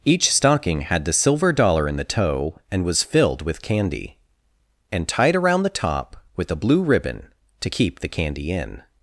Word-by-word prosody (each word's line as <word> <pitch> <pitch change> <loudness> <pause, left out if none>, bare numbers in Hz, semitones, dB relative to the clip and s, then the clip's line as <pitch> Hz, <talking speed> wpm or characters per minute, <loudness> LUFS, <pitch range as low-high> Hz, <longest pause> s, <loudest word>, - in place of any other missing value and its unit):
Each 165 +4 +4
stocking 135 - +3
had 75 +1 -2
the 85 - -2
silver 145 - +4
dollar 80 - +3
in 75 -1 -4
the 70 - -4
toe, 70 +3 -2 0.2
and 95 -2 -1
was 85 -2 +2
filled - - +1
with 80 0 -6
candy, 105 -4 -4 0.7
and 85 - -4
tied 165 - +3
around 180 0 +2
the 195 - +1
top 70 - -4 0.2
with - - -5
a 85 - -2
blue 145 - +2
ribbon 155 -7 -1 0.3
to - - -4
keep - - -1
the - - -6
candy 75 0 -5
in. 95 - -7
90 Hz, 185 wpm, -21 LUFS, -, 0.7 s, Each